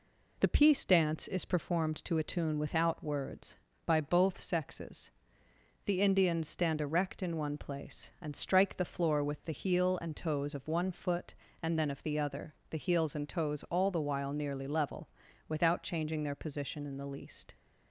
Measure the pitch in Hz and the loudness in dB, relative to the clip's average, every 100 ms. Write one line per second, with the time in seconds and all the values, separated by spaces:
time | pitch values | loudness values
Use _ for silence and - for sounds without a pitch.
0 | _ _ _ - 185 - 302 294 - 170 | _ _ _ 0 4 8 8 6 6 6
1 | 156 156 - 180 - 175 - 170 156 156 | 6 0 -2 -4 0 -2 2 0 0 -2
2 | - 160 156 - 160 151 151 165 170 - | -2 -2 0 -2 0 0 0 2 0 0
3 | 156 147 131 - - - _ _ - 160 | -2 -2 -4 -8 -10 -12 _ _ 0 0
4 | 147 175 190 - - 165 - - - - | 4 4 4 0 -2 -2 -4 -10 -8 -8
5 | - _ _ _ _ _ _ _ - 185 | -8 _ _ _ _ _ _ _ -2 2
6 | 196 190 185 165 160 - 170 156 143 160 | 4 4 4 2 -2 0 0 0 0 0
7 | 190 - 180 165 147 147 - 139 143 - | -2 -4 -4 -2 -2 -4 -6 -8 -6 -6
8 | - - 151 143 - 185 196 - 175 - | -8 -8 -8 -4 2 4 4 0 -6 0
9 | 165 147 147 151 - 151 185 180 180 185 | 2 2 0 -4 -6 -4 0 2 2 0
10 | 165 151 170 143 143 143 - 165 185 - | -4 -4 -2 -2 -2 -4 -2 0 -2 -2
11 | - 175 - - - - 165 160 147 139 | -2 -2 -4 -20 -20 -6 -2 0 0 -2
12 | 156 151 147 143 156 - _ 160 - 175 | -2 0 0 -4 -10 -14 _ -4 2 2
13 | 160 147 147 - 151 151 - 175 196 175 | 2 -2 -4 -2 -2 -2 -2 0 2 0
14 | 147 139 139 147 147 139 135 156 143 - | 0 -2 -2 -2 -2 -4 -2 -2 -2 -4
15 | - _ - - - 156 165 175 - 165 | -12 _ -20 -20 -6 0 2 0 -2 -4
16 | 156 156 147 143 156 147 139 151 143 139 | -2 -2 -2 -4 -4 -4 -6 -6 -6 -6
17 | 139 139 151 - - - _ _ _ | -6 -8 -8 -10 -12 -16 _ _ _